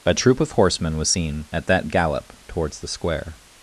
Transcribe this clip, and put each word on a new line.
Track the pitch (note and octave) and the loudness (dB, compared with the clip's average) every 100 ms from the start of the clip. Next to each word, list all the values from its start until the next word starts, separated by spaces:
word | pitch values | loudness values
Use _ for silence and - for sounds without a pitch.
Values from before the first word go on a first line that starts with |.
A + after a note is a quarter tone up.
A | - | 0
troop | F2 B2 C3 | 4 4 4
of | D#3 | 2
horsemen | - F#2+ - D#2+ D#2 | 4 4 2 -2 -2
was | D#2 | 0
seen | F#2 D#2+ D2+ D2 | -2 -2 -6 -6
at | E2+ - | -6 2
that | F#2 D2+ | 0 2
gallop | F#2+ D#2+ C#2 - - - | 0 0 -2 -6 -20 -8
towards | F2 D#2 - | -4 -4 -6
the | D2 | -12
square. | - F2+ D2+ D#2+ D#2 - - | -6 -4 -4 -6 -14 -20 -20